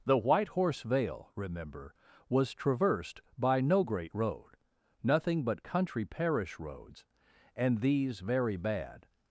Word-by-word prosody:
The 135 - +6
White 140 - +4
Horse 180 -6 0
Vale, 125 +1 -1
remember, 85 -7 -9 0.4
was 130 -1 +2
traversed 135 -5 0 0.2
by 130 +1 +3
no 185 +9 +5
great 85 - -4
road 110 0 -4 0.5
nothing 160 +5 +2
but 115 -4 -2
country 175 - -1
parish 160 - -2
roads, - - -13 0.5
and 120 -2 +1
these 135 -4 +1
very 115 +1 0
bad. 105 +3 -5
130 Hz, 130 wpm, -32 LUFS, 110-145 Hz, 0.5 s, The